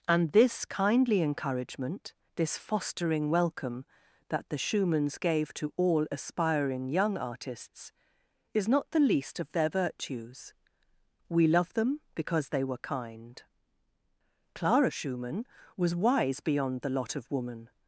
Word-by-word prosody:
And 170 -2 +4
this 230 - +6
kindly 210 +1 +3
encouragement, 140 +1 -4 0.2
this 165 -3 0
fostering 165 -7 -1
welcome 155 -7 0 0.4
that - - -3
the 150 - -3
Schumanns 155 - +1
gave 155 -3 0
to 150 -1 -4
all 165 -4 +3
aspiring 145 -3 -1
young 195 +7 +2
artists, 125 0 -9 0.6
is 215 -2 +1
not 275 +4 +2
the 320 - +2
least 145 - +2
of 140 - -5
their 160 -2 +2
virtues. 135 -9 -4 0.8
We 170 -1 +5
love 175 +2 +3
them 255 +7 0
because 160 -2 -1
they 135 -3 0
were 130 -1 -3
kind. 120 -3 -8 1.1
Clara - - +3
Schumann 125 - -5 0.3
was 175 -2 +1
wise 175 - +2
beyond 135 -4 -1
the 140 - -3
lot 130 -2 -2
of 135 -2 -8
woman. 120 -4 -5
155 Hz, 130 wpm, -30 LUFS, 130-180 Hz, 1.1 s, this